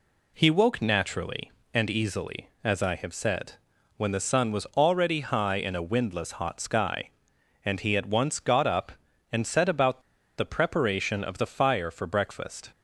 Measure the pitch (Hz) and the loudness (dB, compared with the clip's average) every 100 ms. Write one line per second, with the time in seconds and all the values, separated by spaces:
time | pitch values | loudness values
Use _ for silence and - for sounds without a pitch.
0 | _ _ _ - 160 165 233 - 110 104 | _ _ _ 4 4 6 4 2 2 2
1 | - - 85 - - _ _ 117 107 107 | 2 -4 -6 -10 -12 _ _ 0 0 0
2 | 104 98 82 - - _ 113 98 95 85 | -2 -4 -6 -10 -14 _ 0 0 0 -2
3 | 90 - 113 90 - - _ _ _ _ | -8 -4 -2 -2 -6 -18 _ _ _ _
4 | 107 98 - 131 117 104 - - 156 180 | -2 -2 0 2 2 -2 -2 2 2 4
5 | 170 160 135 120 101 98 95 90 85 117 | 0 -2 -2 -2 0 -2 -2 -4 0 0
6 | 117 87 82 - 87 - - 113 95 - | 0 -4 -8 -6 -6 -6 -2 0 0 -4
7 | - _ _ _ _ _ 104 98 107 101 | -10 _ _ _ _ _ -4 -2 0 0
8 | 101 107 147 - - 127 135 90 - - | 2 0 0 -2 2 2 2 0 -4 -20
9 | _ _ _ 113 113 156 175 147 131 - | _ _ _ -4 0 0 2 2 2 0
10 | _ _ _ - 110 - 165 175 117 95 | _ _ _ -6 -4 0 0 2 0 0
11 | - 101 98 95 113 - 135 117 85 - | -2 -4 -4 -4 -6 0 2 2 -4 -6
12 | 90 101 98 - - - - _ | -2 0 -2 -6 -12 -12 -18 _